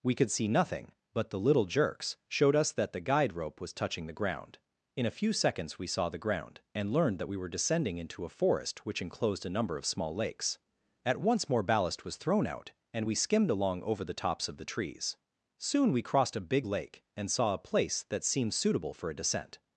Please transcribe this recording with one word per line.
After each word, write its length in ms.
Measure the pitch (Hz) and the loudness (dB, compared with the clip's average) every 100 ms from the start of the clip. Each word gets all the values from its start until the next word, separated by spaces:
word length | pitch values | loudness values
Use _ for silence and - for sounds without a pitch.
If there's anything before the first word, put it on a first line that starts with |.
We 120 | 127 | 0
could 160 | 123 117 | 2 2
see 160 | - 107 | 2 2
nothing, 460 | 135 175 73 - _ _ | 2 2 -2 -8 _ _
but 160 | 113 110 | -4 -2
the 100 | 98 | 0
little 260 | 113 147 | 4 6
jerks 520 | 95 110 135 - - - _ | 4 2 2 0 -10 -10 _
showed 280 | - 143 | 4 4
us 160 | 147 156 | 6 2
that 200 | - 104 | 0 -2
the 100 | 95 | -2
guide 320 | 85 143 131 | 0 2 2
rope 280 | 85 78 - | 0 -6 -6
was 100 | 87 | -10
touching 360 | - 104 - 82 | -4 -4 -4 -8
the 60 | |
ground. 440 | 78 101 76 - - _ _ _ | -2 -2 -2 -8 -20 _ _ _
In 100 | - | -2
a 120 | 117 - | -2 0
few 140 | 214 | -2
seconds 460 | 208 143 - 80 - | 2 0 0 -8 -8
we 80 | |
saw 240 | 90 - 87 | -4 -2 -2
the 80 | 87 | -2
ground, 440 | 107 90 58 - _ | -2 -2 -4 -18 _
and 200 | 104 101 | -4 0
learned 260 | 139 156 90 | 2 2 0
that 80 | 80 | -4
we 100 | 98 | -4
were 120 | 90 | -4
descending 500 | 90 - 165 123 85 | -4 0 0 0 -2
into 260 | 80 - | -8 -8
a 40 | 85 | -10
forest 540 | - 185 90 64 - | 0 2 2 -2 -8
which 180 | - - | -8 -6
enclosed 440 | 90 - 113 95 | -8 -2 0 0
a 40 | 92 | -2
number 280 | 95 107 76 | -2 -2 -4
of 80 | |
small 300 | - - 80 | -4 -4 -4
lakes. 420 | 87 104 - - - _ _ _ _ | -2 -4 -4 -8 -8 _ _ _ _
At 160 | 120 127 | -2 0
once 260 | 180 240 - | 0 0 2
more 160 | 120 | 2
ballast 400 | 95 110 87 - | 4 2 2 -2
was 140 | 92 - | -10 -6
thrown 300 | - 202 107 | 0 2 0
out, 240 | 65 - _ _ | -4 -12 _ _
and 140 | 117 | -4
we 100 | 110 | -2
skimmed 360 | 107 - 214 196 | -2 2 2 4
along 320 | 98 98 90 | 2 2 0
over 220 | 101 104 | -2 -2
the 100 | 92 | -2
tops 340 | - 92 80 - | -2 -2 -2 -6
of 80 | 73 | -8
the 80 | |
trees. 540 | 76 - 85 - - - _ _ _ _ | -8 -4 -4 -6 -8 -8 _ _ _ _
Soon 340 | - 285 262 | 0 4 4
we 100 | 127 | 4
crossed 340 | - 139 127 110 | 4 4 4 -2
a 160 | 85 | 0
big 140 | 135 | 0
lake, 400 | 107 98 73 - _ - | 2 -2 -2 -14 _ -6
and 120 | 101 | -4
saw 260 | - 113 | 0 2
a 100 | 95 | 0
place 420 | - 208 95 - - | 0 0 2 -4 -4
that 160 | 101 | -4
seemed 300 | - 139 113 | -2 0 0
suitable 400 | - 214 143 76 | 0 0 0 -2
for 160 | - 85 | -6 -6
a 60 | 76 | -4
descent. 420 | 82 95 - - _ | -2 -4 -6 -18 _